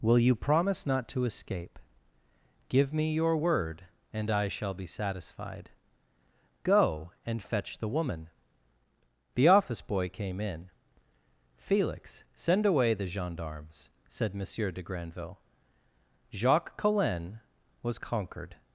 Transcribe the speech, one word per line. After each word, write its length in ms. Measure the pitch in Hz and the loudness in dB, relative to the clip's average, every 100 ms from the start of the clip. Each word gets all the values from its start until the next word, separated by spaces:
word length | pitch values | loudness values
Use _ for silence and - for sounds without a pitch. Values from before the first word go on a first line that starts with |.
"Will 160 | 110 120 | 6 6
you 180 | 120 | 6
promise 500 | 117 - 156 185 190 | 4 2 2 2 -2
not 220 | 143 131 120 | 0 -2 0
to 160 | 131 | -2
escape? 520 | 123 - - 92 87 - - _ _ _ _ _ _ _ _ | -2 -4 -6 -6 -6 -14 -20 _ _ _ _ _ _ _ _
Give 240 | 127 139 | 2 2
me 200 | 156 156 | 0 0
your 240 | 156 165 | 2 2
word, 520 | 160 170 139 80 80 - _ _ | 2 2 0 0 -6 -14 _ _
and 160 | 110 107 | -4 0
I 180 | 104 101 | 0 0
shall 260 | - 101 | -2 -4
be 120 | 92 92 | -4 -8
satisfied. 840 | - 104 92 - - 101 95 92 _ _ _ _ _ _ _ _ _ | -4 -4 -4 -10 -10 -10 -10 -14 _ _ _ _ _ _ _ _ _
Go 500 | - 208 127 78 85 _ - | 2 4 4 0 -8 _ -6
and 160 | 113 | -6
fetch 360 | - 107 - - | -2 -4 -4 -6
the 100 | 107 | -2
woman." 420 | 139 156 82 80 _ _ _ _ _ _ _ _ _ _ | -2 -2 -4 -8 _ _ _ _ _ _ _ _ _ _
The 140 | - 147 | 2 6
office 340 | 196 - 120 | 6 4 -8
boy 260 | - 101 92 | -2 0 0
came 320 | - 101 92 | -4 -6 -2
in. 300 | 104 80 92 _ _ _ _ _ _ _ _ _ | -4 -4 -10 _ _ _ _ _ _ _ _ _
"Felix, 680 | - 202 139 78 - - - | -2 0 0 -4 -10 -14 -16
send 320 | - - 196 208 | -4 2 4 4
away 280 | 156 120 | 4 4
the 120 | 104 95 | 2 0
gendarmes," 840 | 95 87 85 80 78 78 - - _ _ | -2 -4 -4 -6 -8 -12 -14 -16 _ _
said 260 | - 107 | -4 -2
Monsieur 360 | 101 98 - 101 | -2 -6 -2 -2
de 120 | 90 | -4
Granville. 560 | 85 90 82 85 85 95 _ _ _ _ _ _ _ _ _ | -6 -6 -6 -8 -10 -12 _ _ _ _ _ _ _ _ _
Jacques 440 | 98 120 156 - - | 0 2 2 0 -2
Collin 640 | 214 208 143 87 85 110 _ _ _ _ | 0 2 0 0 -4 -10 _ _ _ _
was 160 | 120 117 | -6 -6
conquered. 580 | - 113 92 - 82 - _ | -4 -4 -4 -10 -12 -14 _